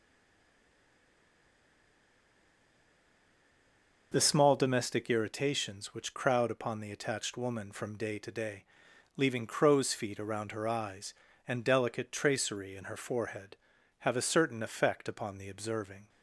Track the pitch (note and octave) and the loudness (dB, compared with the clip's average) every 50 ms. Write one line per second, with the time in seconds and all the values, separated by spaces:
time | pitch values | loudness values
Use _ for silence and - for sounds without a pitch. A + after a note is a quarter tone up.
0 | _ _ _ _ _ _ _ _ _ _ _ _ _ _ _ _ _ _ _ _ | _ _ _ _ _ _ _ _ _ _ _ _ _ _ _ _ _ _ _ _
1 | _ _ _ _ _ _ _ _ _ _ _ _ _ _ _ _ _ _ _ _ | _ _ _ _ _ _ _ _ _ _ _ _ _ _ _ _ _ _ _ _
2 | _ _ _ _ _ _ _ _ _ _ _ _ _ _ _ _ _ _ _ _ | _ _ _ _ _ _ _ _ _ _ _ _ _ _ _ _ _ _ _ _
3 | _ _ _ _ _ _ _ _ _ _ _ _ _ _ _ _ _ _ _ _ | _ _ _ _ _ _ _ _ _ _ _ _ _ _ _ _ _ _ _ _
4 | _ _ - C#3 - - - D3+ C#3+ C#3+ C3+ - C#3+ C3 C3 B2 A#2 - - A#2+ | _ _ 2 4 4 6 6 8 8 8 8 6 4 2 2 0 0 0 -2 -4
5 | - - A#2+ A2+ A2 G2 - - C#3 C#3+ C#3+ - - - G2 G2+ G#2 - - A#2 | 0 2 0 0 0 -2 -4 -2 -2 -2 0 -2 -4 -4 -8 -12 -14 -12 -12 -10
6 | - - - - - C#3 B2 B2 A#2+ A2+ G#2+ _ - A#2+ A2+ G#2+ G#2+ G#2 G2+ - | -10 -8 -8 -2 0 2 4 4 2 0 -2 _ -6 -6 -6 -6 -8 -10 -10 -8
7 | - - A2 G#2 - - - B2 B2 B2 A#2+ A2+ G2+ G2+ F#2+ - A2+ G#2 G#2+ G2 | -6 -6 -4 -4 -6 -8 -6 -4 -6 -4 -4 -6 -8 -10 -8 -8 -8 -8 -6 -6
8 | A2+ A2 G#2+ G#2 - - G2 A2+ A2 G#2+ G2+ F#2+ _ _ _ - - - - - | -4 -4 -4 -6 -8 -8 -6 -6 -6 -6 -8 -12 _ _ _ -20 -20 -20 -20 -20
9 | _ _ _ - C#3 C3+ B2 B2 A2+ - - - D#3+ D3 D3 C#3 B2+ - - - | _ _ _ 2 2 2 2 0 -6 -6 0 6 8 8 8 6 4 0 -2 -4
10 | A#2+ G2+ G2+ - G#2+ G#2+ A2 G#2+ G#2+ G#2 G#2 A2 G#2+ A2+ A#2 A2+ A2 G2+ F#2+ G2+ | -4 -6 -6 -6 -4 -4 -4 -4 -4 -6 -6 -4 -2 -2 -2 -2 -4 -6 -10 -12
11 | G2+ - - _ _ _ - _ _ - B2 B2 A2+ C3 C3 C3+ B2 A#2 - - | -14 -14 -16 _ _ _ -20 _ _ -6 -6 -2 4 4 4 4 4 0 -2 -4
12 | A#2+ _ - - - D3 C#3 B2 - - A2 G2+ F#2+ F#2+ F#2+ G2 F#2 G2 A2 - | -8 _ -6 2 2 2 2 2 -2 -4 -4 -6 -8 -10 -12 -12 -10 -10 -10 -10
13 | - - C3+ A#2+ A2 - - G#2 F#2+ G2 - _ _ _ _ _ _ _ _ _ | -6 -4 -2 -2 -2 -4 -6 -12 -14 -16 -20 _ _ _ _ _ _ _ _ _
14 | - C#3 A#2+ B2+ - - - E3+ E3 D3+ A#2+ A2 A2 - - - - B2 F#2+ - | -2 0 0 2 0 4 4 4 4 4 0 -6 -6 -6 0 2 2 2 2 0
15 | - - G#2 - A#2+ G#2 G2 G2 G2 G2 F#2+ F#2+ G#2 A2 A2+ A2 G#2 F#2+ F#2+ G2 | -6 -10 -8 -6 -8 -8 -8 -10 -12 -14 -12 -8 -6 -4 -4 -4 -4 -6 -12 -20
16 | G#2 _ _ _ | -20 _ _ _